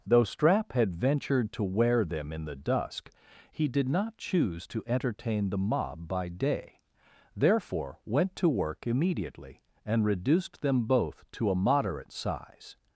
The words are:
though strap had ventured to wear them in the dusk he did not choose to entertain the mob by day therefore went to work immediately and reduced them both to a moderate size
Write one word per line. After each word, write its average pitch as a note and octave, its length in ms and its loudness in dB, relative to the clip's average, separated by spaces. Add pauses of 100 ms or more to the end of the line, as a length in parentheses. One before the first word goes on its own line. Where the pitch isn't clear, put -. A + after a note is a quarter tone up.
though A#2+ 180 6
strap F3+ 500 2
had G#2+ 220 2
ventured B2+ 580 0
to A2 100 -2
wear A2+ 420 2
them D#2 280 -4
in D#2+ 120 -4
the D2+ 100 -6
dusk - 560 -4 (400)
he D#3 160 -2
did C3 200 0
not G3 300 -2
choose G2 500 0
to - 200 -6
entertain A2+ 640 0
the G2 80 -2
mob F#2+ 500 -2
by F2+ 220 -2
day G2 500 -4 (560)
therefore G2+ 720 0
went D3+ 320 0
to F3 120 2
work F2 380 -2
immediately A#2+ 760 -2 (240)
and A2 200 2
reduced G#2 560 0
them C3 240 0
both A2 480 0
to G#2+ 160 0
a F#2+ 60 2
moderate G2 560 0
size - 640 -8 (200)